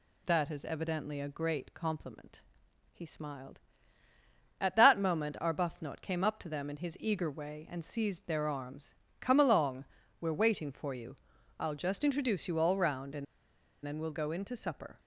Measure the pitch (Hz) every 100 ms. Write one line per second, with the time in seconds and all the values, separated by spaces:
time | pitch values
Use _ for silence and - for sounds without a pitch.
0 | _ _ - 170 143 147 - 151 160 160
1 | 147 143 143 143 160 151 - - 165 156
2 | - - - - - - _ _ _ _
3 | 170 - 151 143 135 - _ _ _ _
4 | _ _ _ _ _ _ 190 220 254 196
5 | 196 165 151 - 165 151 170 - 160 -
6 | - 175 196 - 170 147 143 143 170 -
7 | 214 196 165 147 147 151 160 175 - -
8 | 214 180 - 156 151 139 127 131 - _
9 | _ _ - 277 285 185 139 127 131 -
10 | _ _ 165 156 226 214 147 - 147 127
11 | 110 139 _ _ _ - 160 151 175 196
12 | 294 262 254 185 - 160 165 196 170 131
13 | 139 143 139 _ _ _ _ _ 147 151
14 | 160 156 151 170 196 247 190 - - -